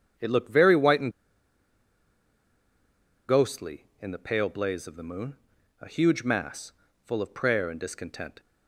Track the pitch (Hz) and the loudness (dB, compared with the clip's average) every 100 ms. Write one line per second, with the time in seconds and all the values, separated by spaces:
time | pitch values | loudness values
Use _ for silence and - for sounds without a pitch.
0 | _ _ 113 120 - 127 185 170 143 147 | _ _ -2 -2 2 6 8 8 6 4
1 | 135 - _ _ _ _ _ _ _ _ | 0 -8 _ _ _ _ _ _ _ _
2 | _ _ _ _ _ _ _ _ _ _ | _ _ _ _ _ _ _ _ _ _
3 | _ _ - 135 131 - 85 73 _ _ | _ _ 0 2 2 -2 -12 -14 _ _
4 | 101 90 - 110 101 101 98 90 85 80 | -12 -10 -4 -2 -2 -2 -4 -4 -8 -14
5 | 82 87 127 139 _ _ _ _ - - | -10 -8 -10 -12 _ _ _ _ -10 2
6 | 165 147 120 107 76 - - _ _ _ | 2 2 -2 -2 -4 -14 -18 _ _ _
7 | _ 113 98 - 127 113 87 82 90 - | _ -6 -6 -4 0 0 -2 -6 -10 -10
8 | 87 - 82 - _ _ | -14 -10 -12 -12 _ _